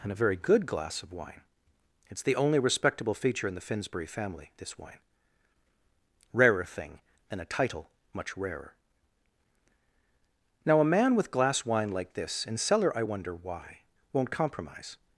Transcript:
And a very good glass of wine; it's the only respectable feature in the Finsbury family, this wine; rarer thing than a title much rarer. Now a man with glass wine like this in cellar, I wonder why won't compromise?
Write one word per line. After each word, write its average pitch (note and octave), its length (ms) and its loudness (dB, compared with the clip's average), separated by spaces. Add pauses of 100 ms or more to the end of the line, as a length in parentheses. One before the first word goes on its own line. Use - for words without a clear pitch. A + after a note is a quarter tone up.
And G2+ 80 -4
a G2 100 -2
very G#2 140 4
good F#3 300 2
glass D#2+ 380 -6
of E2+ 100 -16
wine; D#2 280 -12 (680)
it's - 140 -10
the C#3 120 2
only D3 220 4
respectable B2 560 2
feature A#2 340 0
in F#2+ 60 -2
the F2+ 80 -8
Finsbury G2 460 -6
family, F#2 500 -8
this - 180 -12
wine; - 220 -16 (1400)
rarer A2 320 6
thing D2+ 360 -12 (280)
than G2+ 100 -8
a E2+ 60 -8
title - 460 -4 (200)
much - 240 -8
rarer. E2+ 380 -8 (1900)
Now D#3 140 6
a D3+ 120 6
man A#3+ 240 4
with G3+ 140 0
glass C3 380 2
wine A2 240 2
like F#2 220 -4
this - 340 -6
in A2+ 100 -4
cellar, G3 400 2
I A#2 60 0
wonder G2 340 -4
why E2+ 440 -10 (340)
won't C3 180 0
compromise? - 680 -4 (180)